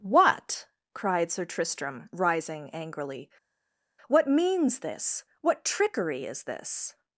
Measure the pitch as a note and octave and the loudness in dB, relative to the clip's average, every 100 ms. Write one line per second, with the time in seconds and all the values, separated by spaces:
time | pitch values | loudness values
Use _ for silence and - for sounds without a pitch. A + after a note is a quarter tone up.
0 | G3+ C#4 F4+ - - - - _ _ - | 6 6 6 4 -6 -10 -12 _ _ -6
1 | G3+ F3+ E3+ - E3+ - E3 - C#3 B2+ | 0 0 0 -2 -6 -4 -4 -4 -6 -8
2 | - E3+ F3 E3 D#3 D#3 D3 E3 D#3+ D3+ | -12 0 2 2 -2 -10 -8 -10 -8 -8
3 | C#3+ C3+ - _ _ _ _ _ _ _ | -8 -8 -14 _ _ _ _ _ _ _
4 | _ D4+ C#4 C#4+ F4+ F#4+ C#4 - D3+ - | _ 4 6 4 4 4 2 0 -8 -6
5 | - - _ _ E4 - - - G#4 - | -8 -8 _ _ 0 0 -2 0 0 0
6 | E3+ C3 C3+ - - A2 - - - - | -2 -2 -6 -8 -8 -10 -10 -10 -12 -16
7 | _ | _